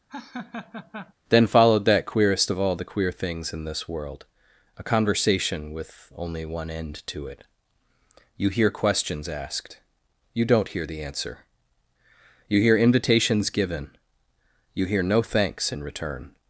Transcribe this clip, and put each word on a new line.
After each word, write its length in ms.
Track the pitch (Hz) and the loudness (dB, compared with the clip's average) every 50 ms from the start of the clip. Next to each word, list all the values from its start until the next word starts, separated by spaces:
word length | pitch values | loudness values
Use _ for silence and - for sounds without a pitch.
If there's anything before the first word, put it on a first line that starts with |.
| _ _ - 277 - - - 247 208 - - 226 - - - 220 - _ - 214 180 - _ _ _ _ | _ _ -16 -16 -16 -12 -14 -14 -12 -12 -14 -14 -14 -12 -16 -16 -16 _ -16 -16 -16 -16 _ _ _ _
Then 180 | 110 117 117 | 4 4 4
followed 380 | 104 - 120 113 117 110 107 101 | 6 6 6 6 6 6 4 4
that 200 | 110 104 92 - | 2 2 2 0
queerest 460 | - - 113 104 101 98 90 - - | 0 2 2 4 4 4 0 -2 -2
of 80 | 98 90 | -2 -2
all 160 | 98 95 90 | 0 -2 -2
the 100 | 85 | -2
queer 280 | 90 - - 104 95 90 | -6 -6 -2 -2 -2 -2
things 420 | 85 - - 87 82 82 82 - | -2 -4 -6 -6 -4 -6 -8 -8
in 120 | - 82 78 | -8 -8 -8
this 240 | 78 78 - - - | -6 -8 -8 -8 -6
world 360 | 82 80 73 71 71 - - _ _ _ _ _ _ _ _ _ _ | -8 -6 -6 -8 -10 -14 -16 _ _ _ _ _ _ _ _ _ _
a 60 | - | -14
conversation 880 | - - 120 110 110 104 95 - - 110 98 92 - - 92 78 76 76 | -4 -2 0 2 2 2 0 2 2 2 2 2 0 -4 -6 -6 -8 -8
with 380 | 78 80 78 - - - - _ - | -8 -10 -10 -10 -14 -20 -20 _ -10
only 280 | - 85 85 82 80 80 | -8 -8 -6 -6 -6 -6
one 240 | 78 82 82 80 80 | -6 -6 -6 -6 -6
end 320 | 80 82 80 76 76 - _ | -8 -8 -8 -8 -10 -12 _
to 200 | - - 82 71 | -12 -10 -10 -10
it. 180 | 67 60 _ - _ _ _ _ _ _ _ _ _ _ _ _ _ _ - _ _ _ | -10 -12 _ -20 _ _ _ _ _ _ _ _ _ _ _ _ _ _ -20 _ _ _
You 120 | - 95 98 | -2 -2 0
hear 220 | 92 117 110 101 | 2 4 2 2
questions 560 | - - - 104 98 - - - 82 76 76 | 2 2 0 2 2 0 -2 -4 -6 -6 -6
asked; 520 | 85 78 73 71 - - - - - - _ _ _ _ _ _ _ _ _ _ _ _ | -8 -8 -8 -8 -8 -8 -10 -10 -12 -20 _ _ _ _ _ _ _ _ _ _ _ _
you 100 | 117 117 | -2 2
don't 320 | 117 123 110 95 - - | 4 4 2 2 0 -6
hear 80 | 90 80 | -6 -6
the 160 | 73 80 78 | -6 -8 -8
answer. 440 | 76 69 69 - - - - - _ _ _ _ _ _ _ _ _ _ _ _ _ _ _ _ _ _ _ _ _ _ | -8 -8 -8 -8 -10 -10 -12 -14 _ _ _ _ _ _ _ _ _ _ _ _ _ _ _ _ _ _ _ _ _ _
You 100 | 104 104 | 2 4
hear 160 | 107 117 113 | 6 6 6
invitations 760 | 101 113 120 123 123 - - 117 117 - - 113 107 98 - | 6 6 6 6 4 4 4 4 4 4 2 0 0 0 0
given; 420 | - 110 98 90 85 76 71 - _ _ _ _ _ _ _ _ _ _ _ _ _ _ _ _ _ | 0 -2 -2 -2 -2 -8 -8 -12 _ _ _ _ _ _ _ _ _ _ _ _ _ _ _ _ _
you 140 | - 95 | -4 -2
hear 160 | 92 104 98 90 | 0 0 0 2
no 180 | 92 104 113 | 2 2 2
thanks 500 | 113 - - 107 101 90 - - - - | 2 2 0 0 0 0 -2 -6 -8 -6
in 120 | - 73 73 | -6 -6 -8
return. 480 | 73 - - 82 76 69 64 62 - _ _ _ | -10 -8 -8 -8 -6 -8 -8 -12 -16 _ _ _